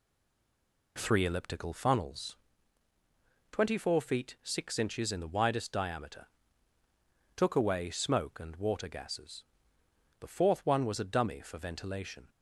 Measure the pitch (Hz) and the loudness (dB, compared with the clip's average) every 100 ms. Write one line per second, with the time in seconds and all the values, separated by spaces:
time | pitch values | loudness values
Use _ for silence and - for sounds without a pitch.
0 | _ _ _ _ _ _ _ _ _ - | _ _ _ _ _ _ _ _ _ -8
1 | - 107 90 90 - 85 87 - 123 123 | 4 4 4 0 -4 -6 -6 0 2 2
2 | 73 - - - _ _ _ _ _ _ | 0 -10 -12 -14 _ _ _ _ _ _
3 | _ _ _ _ _ - 220 220 185 165 | _ _ _ _ _ 2 2 4 4 4
4 | - 127 - - - - - - 107 - | 4 -2 -2 -12 -6 -6 -2 -2 0 0
5 | 110 95 82 98 117 113 - 104 92 80 | -2 -2 -2 2 4 2 -2 -2 -2 -4
6 | 73 - - _ _ _ _ _ _ _ | -10 -16 -20 _ _ _ _ _ _ _
7 | _ _ _ - 180 143 104 92 87 - | _ _ _ 2 4 4 4 2 -2 -4
8 | - 127 76 - 82 80 104 104 87 76 | 2 2 0 -8 -12 -2 -2 -2 -4 -10
9 | 65 - 73 - _ _ _ _ _ _ | -10 -12 -12 -18 _ _ _ _ _ _
10 | _ _ 117 - 185 175 - 139 120 107 | _ _ -16 2 2 4 2 2 2 -2
11 | 98 123 113 69 - 85 90 82 95 98 | 0 2 0 -2 -12 -8 -6 -6 -6 -6
12 | 95 - 71 _ | -8 -12 -18 _